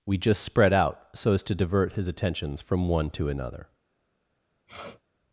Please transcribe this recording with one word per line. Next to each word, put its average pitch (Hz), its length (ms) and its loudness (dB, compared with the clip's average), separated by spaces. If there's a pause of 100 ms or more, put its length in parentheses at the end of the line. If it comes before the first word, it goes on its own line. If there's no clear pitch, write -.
We 98 120 0
just 101 260 2
spread 98 300 4
out 87 420 0
so - 180 2
as 98 100 2
to 104 120 -4
divert 92 380 2
his 95 140 -4
attentions 80 540 -4
from 90 280 -2
one 80 240 0
to 78 180 -4
another." 69 400 -8 (1600)